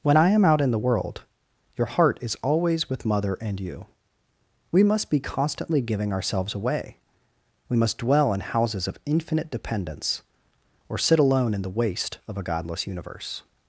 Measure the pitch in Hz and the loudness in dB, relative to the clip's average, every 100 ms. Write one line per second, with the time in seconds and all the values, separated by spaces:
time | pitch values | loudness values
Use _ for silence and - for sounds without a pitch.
0 | 147 151 175 214 185 151 139 110 123 110 | 4 6 6 6 6 4 2 2 2 0
1 | - - _ _ _ _ _ - 117 - | -2 -8 _ _ _ _ _ -4 -2 4
2 | 160 - 120 - 127 160 170 165 - 131 | 2 2 -8 -6 -2 0 0 -2 -2 -4
3 | 110 104 98 95 110 98 92 69 98 _ | 0 0 0 -2 -4 -4 -6 -8 -14 _
4 | _ _ _ _ _ _ _ 175 208 214 | _ _ _ _ _ _ _ 4 4 2
5 | - 147 - - 151 - 160 156 117 104 | 0 -2 0 -2 -2 -2 -2 0 0 -2
6 | 104 95 - 98 95 104 113 143 - - | 0 -2 -2 -2 -2 -2 -2 -2 -6 -14
7 | _ _ _ _ _ _ _ 123 113 - | _ _ _ _ _ _ _ 2 2 0
8 | 120 147 139 98 - 117 113 98 90 - | 2 2 2 0 -2 0 0 -2 -6 -6
9 | - 160 - 156 151 117 - 110 82 73 | -2 -2 0 -4 -2 -8 -4 -4 -4 -6
10 | - - _ _ _ _ _ _ _ 113 | -6 -8 _ _ _ _ _ _ _ -4
11 | - 160 139 135 120 101 92 101 117 90 | 2 4 4 4 0 -2 -4 -2 -2 -2
12 | - - - 101 90 82 82 85 - 92 | -8 -10 -10 -8 -4 -4 -4 -6 -6 -8
13 | 78 - - - _ _ | -10 -12 -12 -12 _ _